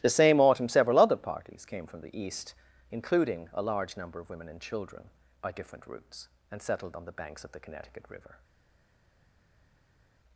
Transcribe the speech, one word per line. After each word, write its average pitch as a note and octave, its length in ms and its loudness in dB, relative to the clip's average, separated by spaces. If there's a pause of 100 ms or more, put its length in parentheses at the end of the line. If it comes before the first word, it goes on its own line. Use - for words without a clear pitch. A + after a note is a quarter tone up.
The - 80 4
same D#3 300 8
autumn C3 280 6
several B2 300 4
other G3 180 8
parties - 500 -12
came F2+ 200 -10
from E2 160 -18
the - 180 -12
east - 360 -10 (360)
including A2+ 600 0
a - 80 -2
large G2+ 340 -2
number E2+ 240 -10
of F2 120 -14
women E2+ 180 -12
and E2 140 -14
children - 420 -10 (380)
by F#2+ 100 -6
different - 340 -14
routes, - 400 -16 (260)
and G#2 100 -12
settled F#2 340 -6
on E2+ 80 -12
the E2+ 80 -12
banks D2+ 320 -12
of - 80 -18
the D#2 80 -16
Connecticut - 500 -16
river. - 280 -20 (2000)